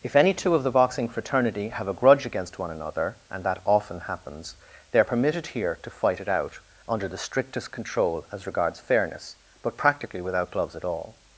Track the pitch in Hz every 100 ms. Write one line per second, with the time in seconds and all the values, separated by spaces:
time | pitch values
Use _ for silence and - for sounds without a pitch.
0 | 123 143 175 185 185 165 127 127 127 -
1 | 117 - - 135 120 101 104 - 98 95
2 | 127 139 120 104 90 - 87 80 78 76
3 | 85 123 _ 95 95 92 - 104 - 87
4 | - 90 - 73 85 - - - _ 117
5 | 104 120 139 165 - 120 90 82 - -
6 | 107 92 98 92 73 - _ _ - 113
7 | 98 92 - 135 127 123 - - 113 -
8 | 92 82 - 101 98 90 82 - - 120
9 | 87 - - - _ _ 117 - 147 143
10 | 113 92 90 90 90 98 82 82 90 82
11 | 82 - _